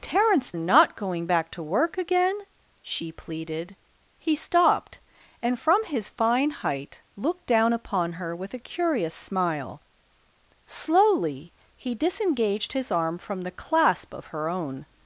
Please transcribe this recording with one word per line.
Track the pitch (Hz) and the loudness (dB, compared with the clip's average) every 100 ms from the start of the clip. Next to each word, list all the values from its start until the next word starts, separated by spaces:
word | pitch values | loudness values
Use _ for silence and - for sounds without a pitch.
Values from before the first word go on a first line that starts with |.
"Terence | - 349 440 359 - | 0 2 4 2 0
not | 165 165 233 339 - | -6 4 4 4 0
going | 196 175 170 | -4 -4 2
back | 170 160 | 0 0
to | - | -8
work | 151 196 330 370 | -2 0 0 -2
again?" | 339 359 359 415 403 _ _ _ | 0 2 2 -2 -10 _ _ _
she | - - 165 | -10 -8 -8
pleaded. | 160 - 160 160 156 175 190 _ _ _ _ | -10 -10 -8 -6 -6 -8 -14 _ _ _ _
He | - | -2
stopped, | 302 - 339 339 143 - - _ _ - _ | -2 2 4 6 4 -4 -20 _ _ -20 _
and | 247 247 | -2 0
from | - 403 | 2 2
his | 427 294 - | 2 -4 -4
fine | - 226 247 294 | 0 2 2 0
height | 285 175 139 139 - _ | 0 -4 -4 -8 -16 _
looked | - 262 359 - | -4 -2 -2 0
down | 226 226 | 2 4
upon | 233 - 190 170 | 0 -2 -2 0
her | 170 170 | -2 -6
with | 170 190 | -6 -6
a | 247 | -8
curious | - - 339 269 160 | -10 -2 0 2 -2
smile. | - - 190 180 151 127 123 _ _ _ _ _ _ _ _ | -4 -4 0 0 -2 -6 -10 _ _ _ _ _ _ _ _
Slowly | - - - 339 427 339 165 135 175 _ _ _ | -16 -12 2 6 6 4 0 -4 -12 _ _ _
he | 254 | -6
disengaged | 233 320 - 403 247 214 208 - | 0 0 0 0 2 0 0 -2
his | 269 254 | -4 0
arm | 175 165 175 | 0 0 -4
from | - 190 | -6 -6
the | 180 | -6
clasp | - - 320 277 170 - | -10 -2 2 4 2 -6
of | 135 - | -12 -10
her | 156 156 | -4 -2
own. | 185 151 135 151 _ | -2 -4 -6 -12 _